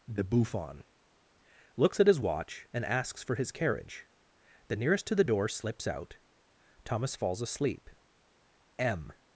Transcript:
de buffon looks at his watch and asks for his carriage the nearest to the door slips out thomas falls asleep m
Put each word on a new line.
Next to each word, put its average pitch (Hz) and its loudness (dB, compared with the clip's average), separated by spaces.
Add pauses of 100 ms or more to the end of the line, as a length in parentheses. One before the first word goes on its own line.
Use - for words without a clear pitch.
(100)
de 101 -2
buffon 92 0 (920)
looks 143 4
at 196 10
his 185 8
watch 85 -2
and 120 -2
asks - -4
for 127 0
his 127 -2
carriage - -2 (600)
the 107 -2
nearest 147 0
to 220 0
the 196 4
door 110 2
slips - -6
out 76 -6 (680)
thomas 117 -4
falls 98 -2
asleep - -4 (880)
m 104 -2 (240)